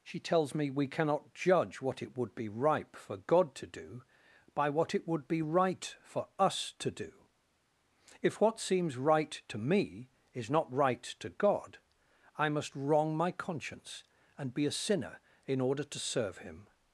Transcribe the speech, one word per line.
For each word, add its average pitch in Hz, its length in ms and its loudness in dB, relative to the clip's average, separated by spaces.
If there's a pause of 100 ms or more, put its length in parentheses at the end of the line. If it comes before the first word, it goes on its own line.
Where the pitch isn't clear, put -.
She - 160 -8
tells 160 360 2
me 151 140 0
we 139 180 0
cannot 147 460 0
judge 165 480 2
what 131 200 -2
it 120 160 -8
would 123 180 -4
be 110 140 -6
ripe 127 460 0
for - 220 -10
God 160 380 4
to - 120 -12
do 98 360 -14 (500)
by 147 160 2
what 156 240 0
it - 140 -2
would 165 200 -2
be 165 140 -2
right 175 640 0
for - 260 -6 (100)
us - 400 2
to 131 120 -2
do: - 380 -12 (960)
if - 180 0
what 220 180 4
seems 175 380 0
right 151 520 2
to - 100 -8
me 123 520 0 (240)
is 113 160 -8
not 151 220 0
right 131 300 2
to - 280 -12
God, - 480 0 (580)
I 151 120 0
must 147 260 -4
wrong 151 420 2
my 175 160 0
conscience - 720 -10 (340)
and 135 160 -8
be 147 120 0
a 139 60 0
sinner 131 480 -2 (260)
in 135 140 0
order 135 240 0
to - 160 -10
serve 107 380 -4
him! 90 300 -16 (260)